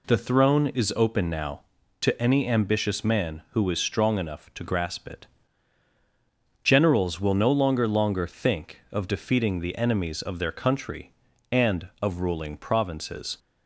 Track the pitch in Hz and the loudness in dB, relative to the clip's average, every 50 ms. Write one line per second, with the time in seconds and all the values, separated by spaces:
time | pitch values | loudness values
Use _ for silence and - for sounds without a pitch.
0 | _ - 120 104 - - 123 131 135 135 143 147 147 135 - 127 110 98 - 110 | _ 2 0 0 2 2 4 4 6 6 6 4 2 2 0 0 -2 -2 2 2
1 | 113 110 - 107 90 85 82 78 76 71 73 - _ _ _ _ _ _ _ _ | 2 2 2 0 0 0 -2 -2 -4 -4 -6 -10 _ _ _ _ _ _ _ _
2 | - 123 - - 120 120 135 143 117 110 117 110 104 95 107 104 - 104 95 - | -2 -2 0 2 0 2 2 2 2 2 2 0 2 2 0 0 0 -4 -4 -2
3 | - 110 113 107 90 82 78 80 - _ _ 117 104 92 85 80 - - - - | -2 0 0 0 0 -4 -6 -10 -14 _ _ 0 0 2 0 -2 -4 -4 0 0
4 | 107 110 110 98 87 78 76 - - - _ - 85 87 92 87 87 87 - - | 2 2 2 0 -2 -4 -8 -12 -14 -20 _ -14 -6 -4 -2 -2 -2 -4 -6 -12
5 | _ - - - - _ _ _ _ _ _ _ _ _ _ _ _ _ _ _ | _ -16 -16 -16 -20 _ _ _ _ _ _ _ _ _ _ _ _ _ _ _
6 | _ _ _ _ _ _ _ _ _ _ _ _ _ - 131 139 160 165 139 107 | _ _ _ _ _ _ _ _ _ _ _ _ _ 4 4 6 6 6 4 4
7 | 92 90 85 87 98 101 98 98 107 123 143 143 135 135 135 123 120 110 104 107 | 2 0 -2 0 0 2 4 4 4 4 4 4 2 2 2 2 0 2 2 2
8 | 107 104 98 92 87 82 - - - 131 104 78 80 - - - _ _ - 104 | 2 2 0 -2 -4 -4 -8 -2 0 0 0 0 -6 -12 -20 -20 _ _ -6 -6
9 | 95 90 101 90 - - 131 123 113 104 92 87 85 87 - - 117 120 113 101 | -4 -4 -6 -6 -2 -2 0 0 2 0 -2 -2 -4 -4 -4 -2 0 0 0 0
10 | 87 82 78 - - 98 92 82 87 82 - - - 131 135 131 - - 78 73 | -2 -4 -6 -8 -8 -8 -4 -4 -4 -4 -4 -2 -2 -2 -2 -2 -6 -10 -12 -12
11 | - - _ _ _ _ _ _ _ _ 123 127 123 110 95 87 87 - _ _ | -14 -18 _ _ _ _ _ _ _ _ 0 2 2 2 0 -2 -6 -10 _ _
12 | - 104 90 87 90 87 85 80 80 76 76 - - - 113 113 107 90 80 78 | -4 -4 -2 -2 -2 -2 -2 -4 -6 -8 -10 -12 -4 0 0 0 0 -2 -6 -10
13 | - - 87 - - - - - _ _ _ _ _ | -10 -10 -10 -10 -10 -10 -12 -14 _ _ _ _ _